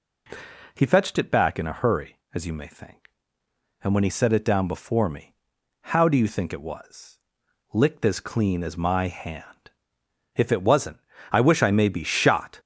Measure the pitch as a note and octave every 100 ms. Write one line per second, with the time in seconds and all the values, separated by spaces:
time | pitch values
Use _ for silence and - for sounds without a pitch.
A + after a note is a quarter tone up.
0 | _ _ _ - - - - - C3+ F#3
1 | - - - A#2 E2+ - D#2+ - A#2+ F2
2 | C#2 _ _ F2 E2 D#2 C#2+ - - _
3 | _ _ _ _ _ _ _ _ G2 G2+
4 | G2 - A#2+ A2 A2+ G2+ F2+ D#2 - A#2
5 | G2 C#2+ - _ _ _ _ _ - E3
6 | E3 C#3 A2 - E2+ D2 D#2 D2 - -
7 | - _ _ _ _ _ _ G#2+ D3+ -
8 | A2 F#2 - A#2 G2+ F2 E2+ E2 F2 F#2
9 | F#2 - E2+ D2+ - _ - _ _ _
10 | _ _ _ - A#2 G#2+ F#2+ C#3+ - D2
11 | _ - - - C3 E3 G#2 G#2 G#2 F2+
12 | D#2 - C#3 G2+ - -